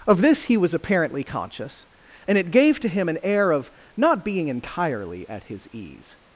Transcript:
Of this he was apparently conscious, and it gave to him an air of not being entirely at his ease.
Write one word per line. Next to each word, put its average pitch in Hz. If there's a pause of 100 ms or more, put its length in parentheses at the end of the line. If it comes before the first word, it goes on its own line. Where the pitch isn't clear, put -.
Of 196
this 285
he 233
was 175
apparently 156
conscious, - (420)
and 202
it 175
gave 277
to 240
him 175
an 160
air 202
of 139 (240)
not 262
being 190
entirely 117
at 104
his 101
ease. 82 (180)